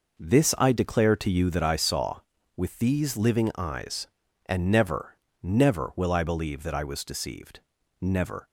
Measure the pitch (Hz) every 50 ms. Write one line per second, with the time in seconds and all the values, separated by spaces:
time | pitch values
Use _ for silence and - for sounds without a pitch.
0 | _ _ _ _ - 80 110 143 160 - - - 127 135 123 110 101 - - 120
1 | 110 110 107 - - 104 90 90 90 92 80 87 80 78 80 78 - - 85 73
2 | 58 50 - - _ _ _ _ _ _ _ - 90 90 - - 117 120 139 147
3 | 151 139 - 107 104 117 107 117 113 110 - - 90 80 67 60 - - - -
4 | - _ _ _ _ _ _ _ _ - 92 92 87 92 104 113 110 87 76 -
5 | - - _ _ _ _ _ _ - 87 98 117 139 143 107 80 64 - - -
6 | 92 87 87 87 82 80 85 80 80 78 71 69 78 80 73 71 73 69 71 -
7 | - - 71 - - 69 57 50 - - - - _ _ _ _ _ _ _ _
8 | 92 92 95 92 87 - 98 95 - _